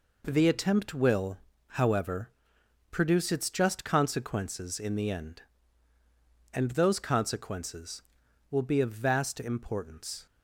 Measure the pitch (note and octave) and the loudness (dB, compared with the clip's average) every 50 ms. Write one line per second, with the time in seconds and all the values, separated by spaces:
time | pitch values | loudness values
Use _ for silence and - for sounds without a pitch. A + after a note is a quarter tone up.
0 | _ _ _ _ - - C3+ D3+ D#3+ E3 D#3+ - - F#3 G3+ G#3 - - - C#3 | _ _ _ _ -8 0 4 6 6 6 4 4 2 2 2 2 2 -2 -2 4
1 | B2+ C3 A2 F#2+ F#2+ F#2+ F#2+ - - _ _ _ _ _ - - B2+ A#2 G#2+ G2 | 4 4 4 4 0 -2 -6 -10 -16 _ _ _ _ _ 0 2 4 4 4 2
2 | F2+ G2 F2+ F2+ A2+ - _ _ _ _ _ _ _ _ _ _ _ _ - - | 0 -2 -4 -6 -6 -10 _ _ _ _ _ _ _ _ _ _ _ _ -2 0
3 | E3+ D3+ E3+ F3+ E3+ - E3+ D3 - - - - F3+ F#3+ - - - - - D3+ | 2 4 4 2 2 0 -2 -2 -4 -6 0 2 2 2 0 -4 -4 0 2 2
4 | C#3+ - - - B2 - - G#2 F#2+ F2+ - - F2+ F2+ - - G#2+ G#2 G#2 G#2 | 2 2 0 -6 -6 -4 -4 -4 -4 -4 -8 -10 -8 -8 -8 -6 -4 -4 -2 -2
5 | G#2 G#2 G2 E2+ D#2 D#2+ D#2+ - - _ _ _ _ _ _ _ _ _ _ _ | -2 -2 -2 -4 -6 -10 -14 -18 -20 _ _ _ _ _ _ _ _ _ _ _
6 | _ _ _ _ _ _ _ _ _ _ - C3 C3 B2 B2+ D#3 E3+ F#3+ G3 - | _ _ _ _ _ _ _ _ _ _ -2 -2 -2 0 2 4 4 4 4 0
7 | - - C#3 A2+ G#2+ - - - - - G2+ F2+ F2 - - E2+ E2+ - - - | 0 0 0 0 2 0 -4 -6 -6 -8 -8 -8 -8 -10 -12 -12 -14 -14 -16 -16
8 | _ _ _ _ _ _ _ _ _ _ C#3 C#3 C3 B2+ D3 C#3 C3 A#2 G#2+ G#2+ | _ _ _ _ _ _ _ _ _ _ -2 -2 0 2 2 2 2 0 -2 -2
9 | A#2 C3+ B2+ C3+ C#3 - - - A#2 A#2+ A#2+ A#2 A#2 - A2+ G2+ - D#2+ D#2+ D#2+ | 0 2 2 2 0 -4 -6 -8 -4 -4 -4 -4 -4 -4 -6 -6 -6 -8 -16 -14
10 | - - - - - _ _ _ | -12 -12 -12 -12 -14 _ _ _